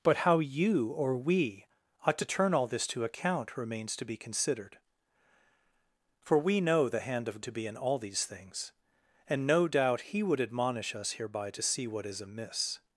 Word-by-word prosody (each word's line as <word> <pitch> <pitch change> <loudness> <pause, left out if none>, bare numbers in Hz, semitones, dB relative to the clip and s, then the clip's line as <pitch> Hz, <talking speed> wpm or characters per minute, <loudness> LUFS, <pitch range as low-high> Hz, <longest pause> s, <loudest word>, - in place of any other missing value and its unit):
But 160 -2 +6
how 170 -2 +6
you 155 - +2
or 130 -1 0
we 125 - +1 0.4
ought - - +4
to - - -1
turn 190 -1 +2
all 130 -6 +4
this 120 0 -1
to 120 - -3
account 175 +9 -2
remains 110 -3 -4
to - - -7
be 115 - -7
considered; 110 0 -2 1.4
for 160 - +4
we 195 +6 +3
know 160 -7 +4
the 115 -1 -2
hand 120 -2 -4
of 110 0 -7
To 125 - -7
be 110 -1 -5
in 110 0 -7
all 130 +3 0
these 100 -5 -1
things, 95 -2 -8 0.6
and 135 -2 0
no 170 +4 +6
doubt 130 -5 +3
He 210 0 -2
would 155 -8 +2
admonish 120 -2 -1
us 105 -1 -2
hereby 105 -3 -6
to - - -10
see 130 - +2
what 110 -2 -6
is 100 +1 -7
amiss. 105 +2 -3
125 Hz, 190 wpm, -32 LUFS, 110-155 Hz, 1.4 s, But